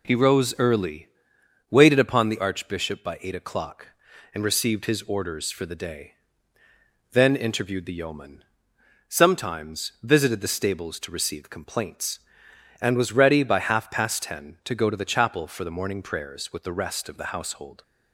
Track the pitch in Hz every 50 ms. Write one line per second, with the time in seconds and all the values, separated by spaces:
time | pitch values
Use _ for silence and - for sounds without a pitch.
0 | _ - 123 117 131 135 139 135 127 120 - - 127 123 117 107 92 82 78 76
1 | - _ _ _ _ _ _ _ _ _ _ _ _ _ 107 131 151 156 143 135
2 | 123 - 120 123 110 107 110 - 95 98 92 - - _ 101 92 - - 101 -
3 | _ 87 82 - - 95 92 90 _ - - 95 80 73 - - - - _ _
4 | _ _ - - - _ - 104 104 104 - - - 120 110 101 - - 113 101
5 | - - 101 101 92 87 80 76 - - - - 95 82 87 80 95 85 78 73
6 | 71 - _ _ _ _ _ _ _ _ _ _ _ _ _ _ _ _ _ _
7 | _ _ - 123 127 135 139 143 117 113 104 - 104 90 98 95 85 95 90 85
8 | 82 80 78 73 71 71 69 69 _ _ _ _ _ _ _ _ _ _ _ _
9 | _ _ - - 170 180 185 - - 95 85 80 78 78 78 - - - _ _
10 | - 117 147 151 139 131 113 98 101 - - - - 101 95 82 85 82 82 -
11 | - - 85 85 - - - 73 71 - - 85 78 - - 120 107 87 - _
12 | - - - - _ _ _ _ - - - - _ - _ _ - 123 127 120
13 | 123 - 104 127 135 139 143 147 139 113 104 92 - - - 110 - - - -
14 | 110 113 - - - - 82 73 71 73 76 _ _ - 123 107 113 107 104 95
15 | 98 - - 127 120 113 - 90 80 - - - 92 85 82 87 95 98 98 98
16 | 92 - - 80 73 69 69 69 - - - 85 _ 92 85 92 95 85 - -
17 | - - 76 - 78 - - 87 82 - - - 73 69 69 - _ _ _ _
18 | _ _